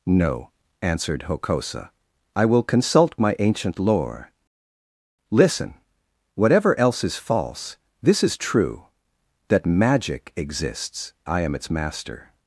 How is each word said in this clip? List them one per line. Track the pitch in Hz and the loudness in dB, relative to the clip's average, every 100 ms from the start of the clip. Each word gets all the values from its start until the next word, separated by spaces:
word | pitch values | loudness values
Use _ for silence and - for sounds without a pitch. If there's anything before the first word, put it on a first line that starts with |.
"No," | - 92 82 62 64 _ _ _ | 4 4 4 -2 -10 _ _ _
answered | 90 82 - 71 | -4 -2 -4 -6
Hokosa; | - 78 - 76 - 57 - _ _ _ _ | -6 -6 -2 -4 -4 -12 -14 _ _ _ _
"I | - | 0
will | 110 120 | 4 4
consult | 117 127 - - 165 - | 4 0 4 4 4 2
my | 107 101 | 0 2
ancient | 104 107 98 85 | 0 0 -4 -2
lore. | 98 101 62 58 - _ _ _ _ _ _ _ _ _ _ | 0 0 -2 -8 -16 _ _ _ _ _ _ _ _ _ _
Listen. | 110 180 - - - _ _ _ _ _ | 4 4 2 -8 -10 _ _ _ _ _
Whatever | - 110 190 208 - | 0 4 4 4 2
else | 123 - | 2 2
is | 92 - | -6 -6
false, | - 113 64 - - - _ _ | -2 -2 -2 -10 -16 -18 _ _
this | 123 214 | 0 2
is | 113 - | 0 -2
true: | - 120 73 55 - _ _ _ _ _ _ | -2 0 0 -4 -18 _ _ _ _ _ _
that | 98 | 0
magic | 87 87 113 139 - 65 - | 2 2 2 2 -2 -8 -10
exists, | - 73 73 69 55 - - - _ - | -8 -8 -6 -6 -6 -12 -12 -14 _ -4
I | 87 | -2
am | 80 | -2
its | 69 - | -4 -4
master. | 78 76 - - 57 - _ | -4 -4 -8 -12 -14 -18 _